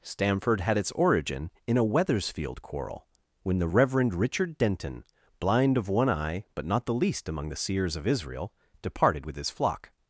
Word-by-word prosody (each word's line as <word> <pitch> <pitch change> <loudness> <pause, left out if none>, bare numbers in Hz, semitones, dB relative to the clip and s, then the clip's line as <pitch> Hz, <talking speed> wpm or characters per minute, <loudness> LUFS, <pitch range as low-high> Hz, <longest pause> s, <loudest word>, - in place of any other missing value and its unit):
Stamford 100 +2 0
had 105 +4 +2
its 100 - -2
origin 75 +7 +1 0.2
in 120 +1 +3
a 120 - +5
Wethersfield 110 -1 0
quarrel, - - -8 0.4
when 95 -1 0
the 85 - +1
Reverend 125 +4 +4
Richard 150 - -1
Denton, 90 - -2 0.4
"blind 130 +2 +4
of 105 -6 -1
one 120 +7 +3
eye 85 -1 -2
but - - -6
not 120 +1 -1
the 120 - 0
least 120 - -1
among 75 -1 -5
the 75 - -8
seers 95 -4 -1
of 80 - -8
Israel," - - -2 0.3
departed 75 0 +1
with 75 -2 -10
his 70 +1 -3
flock. - - -3
100 Hz, 180 wpm, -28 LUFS, 80-120 Hz, 0.4 s, a